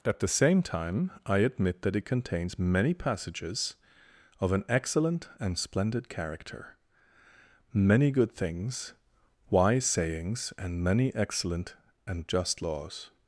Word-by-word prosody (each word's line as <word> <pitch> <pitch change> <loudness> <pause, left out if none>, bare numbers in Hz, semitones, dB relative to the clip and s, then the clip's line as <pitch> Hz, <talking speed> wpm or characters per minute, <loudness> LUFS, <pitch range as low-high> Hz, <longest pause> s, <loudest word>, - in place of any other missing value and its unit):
At - - -1
the - - +1
same 175 +7 +5
time, 90 - -3 0.2
I 100 -1 +3
admit 100 -6 +1
that 100 - 0
it 105 - -3
contains 90 -9 -3
many 95 - +2
passages - - -3 0.6
of 95 -1 0
an 95 +1 +1
excellent 155 +7 +1
and 90 -5 -3
splendid 110 +5 -2
character - - -9 1.0
many 105 +8 +6
good 125 -5 +3
things, 95 +8 -5 0.6
wise 110 +8 +5
sayings, 85 +3 0
and 90 -2 -5
many 115 +9 +2
excellent 90 -4 -2 0.3
and 85 -3 -7
just 90 0 0
laws. 75 -3 -7
100 Hz, 125 wpm, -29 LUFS, 90-125 Hz, 1.0 s, many